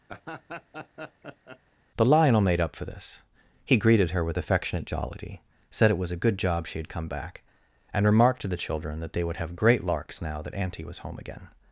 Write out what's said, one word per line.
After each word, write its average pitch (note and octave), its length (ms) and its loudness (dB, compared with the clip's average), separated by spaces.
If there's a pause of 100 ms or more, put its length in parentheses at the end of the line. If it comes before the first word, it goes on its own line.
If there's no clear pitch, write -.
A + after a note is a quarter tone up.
(2000)
The - 100 4
Lionel C3 360 6
made F2+ 180 4
up E2 140 0
for - 120 -10
this; - 360 -8 (420)
he C3 120 2
greeted G#2 340 4
her F2 140 0
with E2 120 -2
affectionate F2 500 -2
jollity, - 560 -8 (280)
said A2 200 4
it F#2 80 2
was F2+ 120 -4
a F2 60 -2
good G#2 220 0
job E2+ 280 -2
she - 140 -8
had D#2 80 -10
come D#2+ 200 -8
back, D2 360 -10 (480)
and G2+ 140 2
remarked A2+ 340 6
to G#2+ 60 -6
the F2+ 100 -2
children D#2 440 -6
that D#2+ 120 -8
they F2 100 -2
would E2 140 -4
have E2+ 180 -6
great G#2+ 300 4
larks D#2+ 360 -4
now D#2 200 -4
that D#2+ 140 -10
auntie F2+ 300 -6
was E2 140 -10
home E2 200 -10
again. - 300 -14 (220)